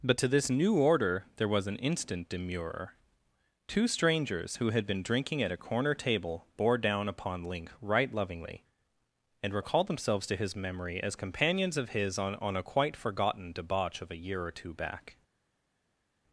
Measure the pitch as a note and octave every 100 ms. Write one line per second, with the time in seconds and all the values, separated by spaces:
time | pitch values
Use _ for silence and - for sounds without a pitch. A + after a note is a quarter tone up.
0 | B2+ B2 B2+ C#3+ C#3 C3 F#3+ G3+ C#3+ E3
1 | G2+ F#2 - - G#2+ G#2 G2 G2+ C3 E3+
2 | - F2+ E2+ F2+ F2+ F2 E2 D#2 F2+ _
3 | _ _ _ _ _ _ - G3+ A3+ -
4 | E3 D#3+ C3+ F2 F2+ - A#2 A2+ G2+ G2
5 | F2+ A#2+ C#3 D3+ G2 F2 - A#2 D3 C#3+
6 | C3 G#2+ E2+ E2 - - G#2+ A#2+ G#2+ G2+
7 | G#2 F#2 G2 F2+ F2 F2+ E2 - G2+ A2
8 | C3 A2 F#2+ E2+ D#2+ - _ _ _ _
9 | _ _ _ _ G2+ G2+ - D#3+ G3 D#3+
10 | - G#2 - F#2+ G2+ G2+ F#2+ F#2 F2 F2+
11 | G2+ - G2+ - D3+ F#3+ F#3 D3 A#2+ G#2+
12 | G2 F#2 G2 G2+ G#2 F#2 - C#3 D3 -
13 | A#2 G2 G#2 G2 F2+ E2+ E2 F#2+ F2+ -
14 | E2+ E2 F2+ F#2+ E2+ - F2+ D#2 D#2+ -
15 | - - _ _ _ _ _ _ _ _
16 | _ _ _